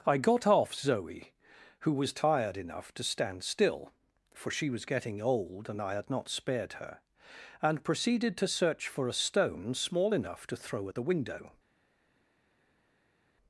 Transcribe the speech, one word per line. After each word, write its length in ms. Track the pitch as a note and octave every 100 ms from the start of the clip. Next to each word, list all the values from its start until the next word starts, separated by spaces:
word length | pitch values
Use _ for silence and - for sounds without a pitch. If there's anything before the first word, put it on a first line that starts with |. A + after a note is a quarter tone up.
I 120 | - C#3+
got 300 | E3+ A#3+ G3+
off 260 | F#3+ A2+
Zoe, 600 | - C#3 A2+ E2 E2+ - _ _ - - _
who 100 | D#3+
was 200 | C#3 C3+
tired 460 | - D3+ D3 G#2+ F#2+
enough 340 | E2+ E2 -
to 100 | -
stand 400 | B2 - A#2 F#2
still, 480 | - - G3 C#2+ - _ _ _ _
for 180 | - A#2+
she 200 | - D3+
was 160 | A#2
getting 360 | - C3 A#2+ G#2
old 480 | A2+ B2+ F2+ F#2+ A2
and 120 | G#2+
I 120 | G2+
had 160 | G2+ -
not 180 | C3 -
spared 460 | - - B2+ F#2
her, 280 | - D#2 D#2 _ _ - - - -
and 220 | D#3 D#3
proceeded 520 | - D#3 - A#3+ A#3 F3+
to 100 | F#3
search 400 | - E3+ - -
for 200 | - B2
a 60 |
stone 600 | - - G3+ D3 - G#2
small 400 | B2+ - F3 G3+
enough 340 | F#3+ F2 E2+ -
to 80 | -
throw 320 | - A#2 F#2+
at 100 |
the 80 | B2
window. 520 | B2+ F3+ G#2 D#2 - - _ _ _ _ _ _ _ _ _ _ _ _ _ _ _ _ _ _